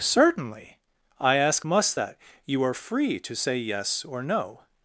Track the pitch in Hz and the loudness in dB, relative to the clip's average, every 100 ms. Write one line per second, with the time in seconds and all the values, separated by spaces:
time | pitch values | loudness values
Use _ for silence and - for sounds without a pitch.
0 | - 233 330 330 123 107 - _ _ _ | 2 4 4 4 -10 -10 -18 _ _ _
1 | _ _ 131 139 147 147 156 190 202 - | _ _ 2 4 4 2 2 2 2 -2
2 | 104 - - - - 135 131 123 - 247 | -6 -8 -20 -20 -4 0 0 -2 -4 -2
3 | 285 104 - 117 143 127 113 101 98 - | 0 -2 -6 -4 -2 -2 -2 -4 -2 -6
4 | 165 127 135 208 92 117 _ _ | -6 -8 -2 -2 -4 -10 _ _